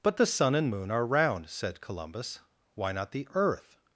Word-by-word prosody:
"But 210 Hz, 0 st, +3 dB
the 245 Hz, -, +7 dB
sun 140 Hz, -9 st, +4 dB
and 150 Hz, -2 st, +3 dB
moon 100 Hz, -3 st, -5 dB
are 115 Hz, +2 st, +2 dB
round," 135 Hz, -, +3 dB
said -, -, -5 dB
Columbus, 80 Hz, -1 st, -8 dB, 0.4 s
"why 95 Hz, 0 st, -2 dB
not 95 Hz, +1 st, -5 dB
the 135 Hz, +1 st, -6 dB
earth?" 195 Hz, +1 st, 0 dB
120 Hz, 195 wpm, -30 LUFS, 95-155 Hz, 0.4 s, the